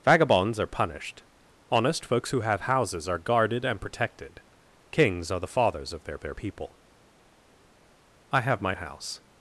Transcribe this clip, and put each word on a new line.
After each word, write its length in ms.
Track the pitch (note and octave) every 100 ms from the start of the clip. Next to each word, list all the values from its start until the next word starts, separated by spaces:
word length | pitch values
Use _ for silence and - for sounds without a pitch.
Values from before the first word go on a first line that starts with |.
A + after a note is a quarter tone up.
Vagabonds 560 | - D#3+ C#3 G2 G2+ G#2+
are 80 | F2+
punished, 580 | - G2 D2+ - - - _ _ _ _
honest 340 | A#2 B2 E3
folks 280 | - A#2+ -
who 100 | -
have 200 | A2 G2+
houses 460 | - C3 A2 F2+ E2
are 120 | F2
guarded 440 | E2+ A#2+ A2 A#2+
and 160 | B2+ G#2
protected. 640 | - - A#2 - - - - _ _ _ _
Kings 400 | - C3 F2 E2+
are 100 | F#2
the 80 | F#2
fathers 460 | - A2+ D#2 C#2
of 120 | D#2+
their 120 | - D2
their 120 | D2+
people. 480 | - G#2 - D2+ - _ _ _ _ _ _ _ _ _ _ _ _ _ _ _
I 80 | C3+
have 220 | A#2+ A2
my 160 | F#2+
house. 460 | G2 E2 C#2 - - _ _